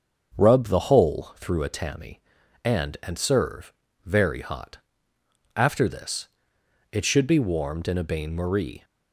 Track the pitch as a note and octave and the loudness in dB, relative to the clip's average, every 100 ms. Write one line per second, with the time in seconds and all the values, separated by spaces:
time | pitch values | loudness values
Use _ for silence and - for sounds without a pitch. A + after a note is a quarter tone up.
0 | _ _ _ - G2+ C3 A2 F2+ - C3+ | _ _ _ 4 6 6 4 -2 6 6
1 | E2 C#2+ - - - E2+ C#2+ - D#2 - | 6 0 -10 -14 -4 -2 -2 -6 -10 -10
2 | - - _ _ _ _ B2 G#2+ D2 - | -16 -20 _ _ _ _ -2 -2 -4 -8
3 | - E2+ - C3 - - - _ _ _ | -10 -6 2 2 2 -8 -18 _ _ _
4 | E2+ G#2 F2+ B1+ - C2 - - _ _ | 0 2 2 -2 -10 -10 -12 -20 _ _
5 | _ _ _ _ _ - C3+ - F#2 - | _ _ _ _ _ 0 0 2 -2 -2
6 | - - - _ _ _ _ _ _ G#2+ | -10 -10 -12 _ _ _ _ _ _ -4
7 | - C#3+ C3+ E3 G#2+ E2 C#2+ D#2+ E2+ F2+ | 2 0 2 2 2 -2 -2 -4 -4 -4
8 | D#2+ D#2+ D#2 E2 F2 G2+ C#2 - _ _ | -2 -4 -4 -4 0 0 -2 -10 _ _
9 | _ | _